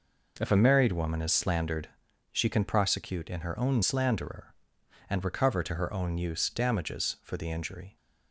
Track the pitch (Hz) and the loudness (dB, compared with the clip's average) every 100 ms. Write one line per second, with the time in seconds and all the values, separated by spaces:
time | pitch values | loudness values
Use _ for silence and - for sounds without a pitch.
0 | _ _ _ - 110 98 120 139 123 85 | _ _ _ -8 2 6 6 6 4 2
1 | 80 80 80 - 95 85 82 80 76 _ | 0 0 0 0 2 0 0 -2 -4 _
2 | _ _ _ - 113 110 101 110 98 - | _ _ _ -2 0 2 2 2 2 -2
3 | - 90 - 87 82 98 127 131 - 131 | -4 -6 -4 -6 -4 -2 0 2 0 0
4 | 131 110 - - - _ _ _ _ - | 0 0 -2 -8 -14 _ _ _ _ -20
5 | - 98 92 - 135 98 82 85 90 95 | -4 -2 -2 0 2 2 -2 -2 -2 -2
6 | 90 85 87 80 - - 123 107 80 - | -2 -2 -2 -2 -4 -2 0 0 -4 -6
7 | - - - 87 82 82 82 - 92 _ | -6 -8 -8 -6 -4 -4 -4 -8 -14 _
8 | _ _ _ | _ _ _